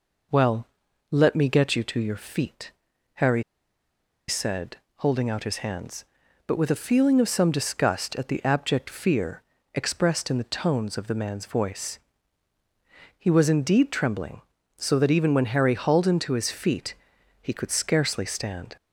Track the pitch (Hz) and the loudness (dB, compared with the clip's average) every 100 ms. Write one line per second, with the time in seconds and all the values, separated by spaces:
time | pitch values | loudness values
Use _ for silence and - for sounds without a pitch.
0 | _ _ _ 139 127 113 - _ _ _ | _ _ _ 2 4 0 -8 _ _ _
1 | _ 147 151 160 139 147 139 120 113 123 | _ 4 4 4 4 4 4 0 -2 -2
2 | 107 104 - - 131 _ - _ _ _ | -2 -6 -6 -4 -4 _ -20 _ _ _
3 | _ - 135 117 113 _ _ _ _ _ | _ 0 2 2 -2 _ _ _ _ _
4 | _ _ - - 113 92 87 - _ _ | _ _ -8 -4 -2 -4 -6 -12 _ _
5 | 147 127 120 107 107 - 110 90 82 - | 0 0 0 -2 -4 -6 -6 -6 -10 -16
6 | _ _ _ _ - - 156 196 - 247 | _ _ _ _ -6 -2 0 -2 2 4
7 | 277 262 233 - 175 143 - - 120 92 | 6 4 2 2 2 2 -4 0 0 0
8 | - - 127 - 135 139 - 135 - - | -6 -8 -4 -2 0 -2 0 -4 -4 -4
9 | 196 131 85 - _ _ _ - - - | 0 0 -2 -8 _ _ _ -8 -6 0
10 | 175 160 - 127 113 - 175 131 107 - | 0 0 -2 -4 -2 -4 0 0 -2 -6
11 | 101 110 107 101 - 120 98 95 - - | -4 -4 -4 -6 -4 -2 -2 -4 -10 -12
12 | _ _ _ _ _ _ _ _ _ - | _ _ _ _ _ _ _ _ _ -20
13 | - _ 185 160 156 156 135 214 277 - | -20 _ 2 4 4 2 2 2 2 0
14 | 127 101 85 - _ _ _ _ - 139 | -4 -4 -8 -14 _ _ _ _ -2 2
15 | 139 165 156 143 123 135 131 123 - 160 | 4 4 4 2 2 2 2 2 2 4
16 | 180 175 - 123 - - 175 107 - - | 4 0 0 -2 -2 -2 -2 -2 -6 -16
17 | _ _ _ _ - - 113 - - 156 | _ _ _ _ -8 -6 -4 -4 0 0
18 | 143 - 95 - 110 90 95 - _ | 0 -4 -6 -6 -8 -8 -12 -18 _